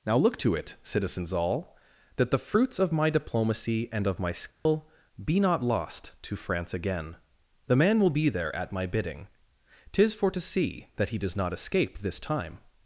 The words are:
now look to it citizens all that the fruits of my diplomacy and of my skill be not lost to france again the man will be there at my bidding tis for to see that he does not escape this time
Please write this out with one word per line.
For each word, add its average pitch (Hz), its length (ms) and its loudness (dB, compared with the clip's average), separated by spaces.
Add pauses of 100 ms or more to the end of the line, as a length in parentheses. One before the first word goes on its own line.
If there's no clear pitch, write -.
now 110 120 2
look 214 200 4
to 98 180 2
it - 260 -8
citizens 90 500 -2
all 92 460 -2 (380)
that 127 160 2
the 135 80 2
fruits - 400 0
of 185 120 2
my 156 180 2
diplomacy 113 840 0
and 104 160 0
of 95 120 0
my 90 120 0
skill - 560 -2 (360)
be 160 160 2
not 185 240 2
lost - 600 -4
to - 120 -4
france 87 380 -4
again 87 440 -4 (500)
the 127 80 4
man 190 240 4
will 196 100 6
be 156 200 2
there 85 260 -2
at 87 160 -6
my 92 140 -2
bidding 87 420 -4 (640)
tis 214 240 4
for 190 160 2
to 185 100 -4
see - 540 -2
that 101 140 0
he 113 80 -4
does 92 180 -2
not 90 180 0
escape - 460 -2
this 98 200 -4
time 101 400 -6 (260)